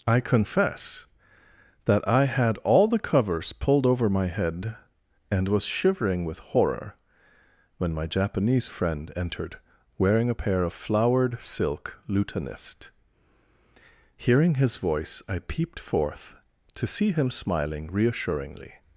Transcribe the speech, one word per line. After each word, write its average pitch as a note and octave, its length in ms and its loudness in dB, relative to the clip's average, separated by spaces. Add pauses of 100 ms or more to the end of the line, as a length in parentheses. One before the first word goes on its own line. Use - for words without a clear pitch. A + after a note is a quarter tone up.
I A#2 120 4
confess - 840 0 (800)
that G#2 220 4
I B2+ 180 4
had B2 340 2
all D3+ 280 4
the A3+ 120 0
covers G2+ 540 0
pulled C#3 320 2
over B2 240 4
my F#2+ 180 2
head F2+ 480 -4 (540)
and F#2+ 180 0
was G2+ 160 2
shivering G2 640 0
with D#2+ 140 -6
horror F#2 580 0 (800)
when E2+ 160 -2
my D#2+ 140 -4
Japanese G#2 600 0
friend D#2+ 480 -4
entered, F2 440 -6 (380)
wearing A2 320 2
a A#2 60 -2
pair F#2+ 300 0
of E2+ 100 -2
flowered A#2+ 680 0
silk - 680 -4
lutanist. - 840 -4 (1200)
Hearing C#3+ 400 4
his C3 220 2
voice, D#2+ 500 -2
I F#2 120 -4
peeped - 400 -6
forth, - 580 -4 (400)
to - 120 -4
see G#3 240 0
him C#3+ 200 0
smiling D#2 560 -4
reassuringly. F2+ 880 -4 (180)